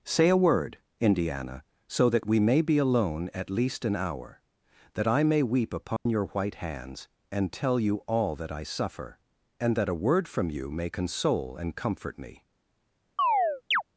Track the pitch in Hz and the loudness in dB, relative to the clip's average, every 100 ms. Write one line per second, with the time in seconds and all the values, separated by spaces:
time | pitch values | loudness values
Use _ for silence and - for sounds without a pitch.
0 | - - 165 185 180 110 71 - _ _ | -2 4 6 6 6 4 0 -10 _ _
1 | 110 90 82 69 64 65 _ _ _ - | 2 4 0 -2 -8 -10 _ _ _ 2
2 | 123 110 104 110 107 139 156 147 135 123 | 4 4 2 4 4 4 4 2 2 2
3 | 95 78 87 95 90 98 127 - 113 101 | 2 -2 -4 -6 -4 -2 -2 -2 -2 -2
4 | 90 69 62 - _ _ _ _ - - | -2 -6 -10 -18 _ _ _ _ -12 -4
5 | 107 123 156 156 123 127 110 85 - 113 | 0 2 2 2 2 0 0 -6 -4 -2
6 | 120 110 95 101 98 - 85 69 64 67 | 0 0 0 -2 -4 -4 -8 -6 -10 -14
7 | - _ _ 101 92 - 135 127 104 104 | -16 _ _ -2 -2 -2 0 0 0 -2
8 | - 113 98 73 80 76 78 - 104 - | -2 0 0 -4 -6 -8 -8 -4 -4 -6
9 | 62 - _ _ _ _ 120 117 95 85 | -14 -14 _ _ _ _ 0 2 0 0
10 | 101 180 165 - 87 73 67 80 87 - | 2 0 0 -2 -2 -2 -6 -4 -4 -4
11 | 90 - 160 101 65 67 85 - 117 95 | -4 -2 0 0 -2 -6 -8 -4 -4 -4
12 | - - 62 - _ _ _ _ _ _ | -8 -10 -14 -16 _ _ _ _ _ _
13 | _ - 1017 855 679 539 _ - - | _ -2 2 4 2 -2 _ -4 -2